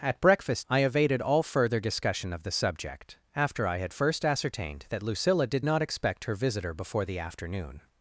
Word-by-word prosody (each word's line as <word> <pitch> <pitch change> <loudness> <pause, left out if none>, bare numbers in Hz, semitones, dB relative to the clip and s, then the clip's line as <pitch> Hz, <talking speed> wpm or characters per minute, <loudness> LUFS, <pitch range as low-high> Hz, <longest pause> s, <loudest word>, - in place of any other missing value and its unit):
At 130 -2 -1
breakfast 180 - +5
I 130 +1 +4
evaded 135 0 +3
all 150 +4 +3
further 120 -6 +2
discussion 105 -3 -2
of 85 -2 -8
the - - -6
subject, - - -3 0.2
after 145 -7 +1
I 90 0 -2
had 90 -2 -6
first 155 +3 +1
ascertained 80 - -2
that 115 - -4
Lucilla 135 - +2
did 135 +3 -2
not 155 +2 +2
expect 155 - -2
her 110 -4 -3
visitor 105 -7 -2
before 95 +4 -3
the 95 -2 -6
afternoon. 85 -2 -8
120 Hz, 185 wpm, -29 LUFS, 95-145 Hz, 0.2 s, breakfast